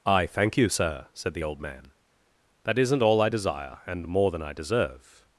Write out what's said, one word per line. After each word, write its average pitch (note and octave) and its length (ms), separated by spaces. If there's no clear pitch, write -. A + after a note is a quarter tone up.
"I F#2+ 200
thank G#2 320
you, A#2 120
sir," D#2 440
said E2 220
the D#2+ 100
old D2+ 180
man; C2+ 320
"that A2 140
isn't C3 240
all A2 180
I G#2+ 80
desire, D2+ 600
and F2 200
more F#2+ 240
than E2 120
I D2+ 100
deserve." D#2 720